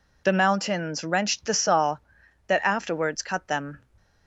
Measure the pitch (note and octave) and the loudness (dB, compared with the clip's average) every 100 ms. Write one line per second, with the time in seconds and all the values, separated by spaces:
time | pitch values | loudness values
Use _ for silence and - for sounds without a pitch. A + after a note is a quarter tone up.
0 | _ _ F#3+ F#3+ F#3+ G3 G#3 F#3 E3 D3+ | _ _ 0 4 2 2 -2 -4 -4 -6
1 | D#3+ F3+ G3+ - - G#3+ - E3 D3+ D3+ | -2 -2 0 -4 -4 -2 2 4 2 -2
2 | _ _ _ _ - F#3 G3 G#3+ - D#3+ | _ _ _ _ -2 0 2 -2 -2 -2
3 | D#3+ D3 - F#3+ - D3 C#3+ C#3+ _ _ | -2 -4 -6 -6 -2 -4 -4 -14 _ _
4 | _ _ | _ _